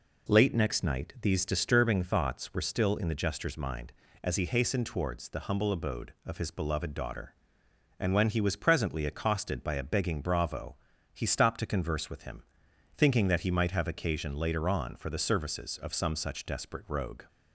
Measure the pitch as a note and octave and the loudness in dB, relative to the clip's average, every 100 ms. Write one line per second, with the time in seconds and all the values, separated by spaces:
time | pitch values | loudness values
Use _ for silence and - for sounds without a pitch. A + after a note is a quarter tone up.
0 | _ _ - G#2+ C3 A#2 A2 - D#2+ C2 | _ _ 6 8 8 4 2 2 0 -2
1 | D2 - G2+ F#2 - F#2 - A#2+ A#2 G2 | -6 -2 2 2 0 -2 4 4 4 2
2 | F2+ G2 C#2 - - - - - G#2 G#2 | 2 0 0 -4 -8 -6 -4 0 2 2
3 | F2 D2+ E2 - D#2 D2+ C#2 A#1+ A#1 - | 0 0 -2 -2 -6 -4 -6 -6 -10 -18
4 | _ - F2+ F2+ E2+ A#2+ A#2+ B2 A2+ - | _ -6 -2 0 0 0 0 -2 -2 -2
5 | C#2+ A#1+ - E2 - G2 G#2 F#2 D#2+ A#1+ | -4 -4 -8 -8 -4 -2 0 0 -2 -6
6 | G#1+ - - - D#2+ - D2+ D2+ D#2+ C#2+ | -10 -12 -10 -6 -6 -4 -2 -2 -2 -6
7 | A#1+ A1+ G1+ _ _ _ _ _ _ _ | -6 -8 -12 _ _ _ _ _ _ _
8 | F#2 F#2+ A2 A2 G2+ - - D#3+ G2 D#2 | 2 4 4 4 2 2 2 4 2 0
9 | D2 - A2 G#2 - C#2 D#2 C#2+ C2+ G#2+ | -4 -2 -2 -2 -2 -4 -2 -4 0 0
10 | F#2 D2+ D2 F2 E2+ C2+ A#1+ - _ _ | 0 -2 0 2 2 -2 -8 -14 _ _
11 | _ - A2 - A#2+ - A2+ G2 E2 D#2 | _ -6 -4 4 2 2 -2 0 0 -2
12 | - - - - - _ _ _ _ - | -4 -10 -12 -14 -18 _ _ _ _ 2
13 | D3 A#2+ F#2+ F2 F#2 F2 F2 F#2 E2 D#2+ | 4 6 4 2 2 2 2 2 -2 -2
14 | E2+ D#2 D2+ C#2+ E2 D#2+ E2 F#2+ A#1 - | -2 -2 -4 -2 0 0 0 0 -2 -8
15 | D#2+ D2+ - G2+ D#2 - A#1 - D2 - | -6 -4 0 0 0 -8 -10 -8 -8 -4
16 | E2 D#2 D#2 - - C#2 - - - D2 | -2 -2 -4 -6 -6 -8 -6 -12 -4 -4
17 | A#1+ A1+ - _ _ | -4 -10 -18 _ _